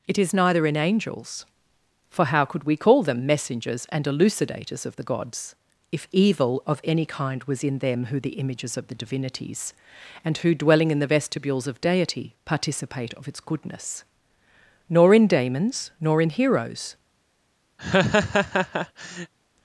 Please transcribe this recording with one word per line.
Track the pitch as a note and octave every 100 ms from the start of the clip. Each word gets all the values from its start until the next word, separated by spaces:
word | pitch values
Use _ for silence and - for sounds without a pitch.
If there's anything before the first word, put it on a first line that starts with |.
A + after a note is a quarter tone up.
| -
it | F3+
is | F3+
neither | G3 F3+ E3+
in | D#3
angels; | D3+ D#3+ A3 - - A#2+ - - _ _ _ _ _ _
(for | -
how | C#3+ D3+
could | C#3 D3
we | D3
call | D3+ G#3 C#4
them | F#3 A#2+
messengers | C3+ D3 - A#2+ B2 A#2+ -
and | D#3+
elucidators | C#3+ C#3+ G#3 - C#3 - - B2+
of | B2+
the | -
Gods, | - A#2 A#2+ - - _ _ _ _
if | D3+ -
evil | F#3+ G3+ F3+ B2 B2+
of | - D3
any | - D#3+
kind | D#3 - C3+ C3
was | C3 C3
in | C#3+ C3+
them | C3+ B2
who | A#2+ C#3
the | C3+ G3+
images | C3+ B2 B2 -
of | -
the |
divinities, | - A2+ C3+ C3 - - - - _ _ - - -
and | D#3+ D3+
who | E3+
dwelling | D3+ D3+ D#3 D#3+
in | D3
the | C#3+
vestibules | D3+ - D3+ C#3 C3 C3
of | B2
deity | E3+ F#3 E3+ B2+ A#2 _
participate | - D3+ - - C3 C3+ A#2
of | - -
its | -
goodness?) | - D#3 - - - - _ _ _ _ _ _ _ _ _
nor | E3+ F3
in | A3 G#3+
daemons, | D#3 B2 C3 A3 - - _
nor | D#3 D#3
in | E3
heroes. | D#3 C4 E3 A#2 A2+ - - _ _ _ _ _ _ _ _ - - G3 G#3+ G3+ G#3 G3 F#3+ F#3 - E3+ - - F3+ E3+ _ _ _